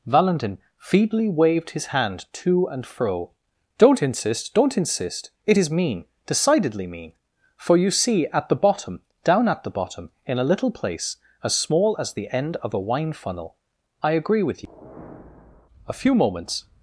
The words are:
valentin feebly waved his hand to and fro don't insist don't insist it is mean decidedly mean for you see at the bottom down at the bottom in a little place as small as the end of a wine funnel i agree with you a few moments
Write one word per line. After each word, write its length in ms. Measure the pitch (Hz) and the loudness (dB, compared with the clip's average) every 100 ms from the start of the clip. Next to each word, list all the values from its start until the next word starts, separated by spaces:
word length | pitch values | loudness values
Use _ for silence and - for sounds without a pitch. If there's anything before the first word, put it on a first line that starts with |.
| - | 4
valentin 500 | 139 185 170 107 95 _ _ | 2 4 0 -4 -8 _ _
feebly 500 | - 185 220 220 220 | 0 2 4 0 0
waved 420 | 156 160 165 - | 4 4 2 -4
his 160 | 180 - | -10 -4
hand 380 | 139 110 90 - | -2 -2 -6 -14
to 320 | - 180 180 | -4 2 2
and 220 | 180 135 113 | 0 -6 -12
fro 420 | - 113 90 87 _ _ _ _ - | -4 -2 -2 -8 _ _ _ _ 6
don't 240 | 247 277 | 6 6
insist 540 | 139 117 104 117 - | 0 -2 -2 -4 -2
don't 200 | 208 277 | 2 2
insist 540 | 208 165 - 90 - - _ | 0 -2 -4 -6 -8 -14 _
it 140 | - 202 | 2 2
is 120 | 165 | 4
mean 360 | 160 170 90 - _ | 0 0 -4 -10 _
decidedly 640 | - 151 - 302 151 101 90 | -4 0 4 4 2 -4 -8
mean 240 | 85 82 _ _ _ _ _ | -10 -14 _ _ _ _ _
for 180 | - | 4
you 160 | 175 190 | 4 4
see 340 | - - 208 135 | 0 0 0 0
at 200 | 156 - | -2 -2
the 80 | |
bottom 460 | 147 202 196 - 90 _ _ | 2 2 0 -6 -14 _ _
down 240 | - 190 233 | 2 4 2
at 160 | 160 | -2
the 60 | - | -6
bottom 400 | - 92 - 87 _ | -6 -6 -8 -16 _
in 140 | - 127 | -6 -2
a 80 | 131 | 0
little 240 | 185 254 | 0 0
place 460 | - 101 82 - - _ _ | -4 -6 -6 -10 -12 _ _
as 100 | - | -4
small 440 | - - 156 214 196 | -4 0 2 2 -2
as 140 | 131 | -6
the 160 | - 101 | -8 -6
end 260 | 127 147 - | -4 -4 -6
of 160 | 113 | -6
a 60 | 104 | -6
wine 320 | 98 131 160 | -4 -4 -4
funnel 460 | 147 101 87 82 _ _ _ _ _ | -6 -10 -10 -12 _ _ _ _ _
i 120 | 156 | -2
agree 300 | 160 156 220 | 0 0 0
with 200 | 170 98 | 0 -4
you 60 | - - - - - - - - - _ _ _ - | -12 -20 -20 -20 -20 -20 -20 -20 -20 _ _ _ -12
a 40 | |
few 220 | - 254 | -2 0
moments 480 | 247 120 87 - - _ _ | 2 0 -2 -8 -10 _ _